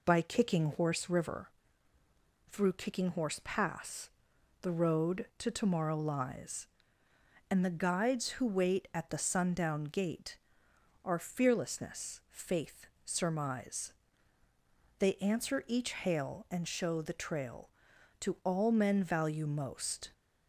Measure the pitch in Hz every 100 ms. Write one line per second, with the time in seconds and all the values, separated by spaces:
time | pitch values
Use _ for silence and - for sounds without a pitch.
0 | - 170 165 - 233 175 156 - 170 165
1 | - 175 165 - 190 _ _ _ _ _
2 | _ _ _ _ _ - 196 - - -
3 | 185 170 151 - - - 185 - - -
4 | - _ _ _ _ _ 185 170 170 160
5 | 165 185 - _ 240 - 208 170 156 156
6 | 151 143 131 - - - - _ _ _
7 | _ _ _ - _ 196 185 165 185 180
8 | 233 262 - - 254 190 180 185 - 165
9 | - 151 - 190 180 175 165 147 147 196
10 | 180 - - - _ _ _ _ _ _
11 | - 170 - - 254 226 127 - 110 -
12 | - - _ - - 175 135 - - _
13 | - - 170 160 143 127 - - - _
14 | _ _ _ _ _ _ _ _ _ _
15 | 196 - 196 226 - 277 - 240 240 -
16 | 190 156 135 180 - 175 165 - 175 165
17 | 160 - - 160 127 - - _ _ -
18 | - _ - - 190 185 220 226 202 202
19 | 180 165 156 156 151 147 135 - - -
20 | - _ _ _